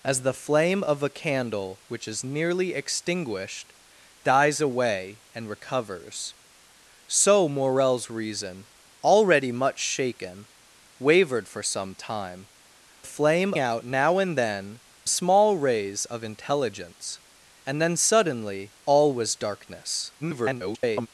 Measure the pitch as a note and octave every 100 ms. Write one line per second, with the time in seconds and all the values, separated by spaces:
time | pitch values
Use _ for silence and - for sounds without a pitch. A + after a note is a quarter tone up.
0 | C3+ C3 B2+ B2+ - D3 E3+ G3 E3 D3
1 | C#3+ - E3 C3+ A#2+ G#2 F#2+ F#2+ _ A#2
2 | - A2 C3 D3 E3 F3+ F#3 C#3 - -
3 | - F3+ C#3 F#2+ G2 - - - _ -
4 | - _ C#3+ C3 D3 C#3 D3 B2 B2 G2
5 | F#2 G#2+ _ A#2 A2 G#2 - C3 G#2 F2+
6 | - - - - _ _ _ _ _ _
7 | - - G3 G3+ E3 C#3 C3+ C3 C3+ B2+
8 | - A2+ A2 G2+ G2+ F#2 G2+ _ - _
9 | D3 G3+ G#3 D3+ C3 A#2+ C3+ - - -
10 | C3 - F#2 F#2+ G#2+ _ _ _ - _
11 | C3 F3 E3+ A#2+ F#2+ G#2+ - G#2+ F#2+ F#2
12 | - A2 F#2 F2+ G2+ _ _ _ _ _
13 | - - D3 E3+ G3 D#3+ B2+ A#2 A#2+ C3
14 | D3 F#3 F#3+ C#3+ A2+ G2+ G2 A2+ _ -
15 | - - F3+ G3 G#3+ F#3+ C#3 A2+ G2+ G2+
16 | - A#2 A2 G#2 - D3 A#2+ G2 F2 -
17 | - - - _ _ _ - D3 E3 E3+
18 | - A3 F3+ A#2+ G#2 G2 G2 _ - C#3+
19 | D3 B2 A2 - G#2+ G2+ - F2 - -
20 | - _ D#3+ C#3 B2 B2+ G2 A2+ B2 A2
21 | A3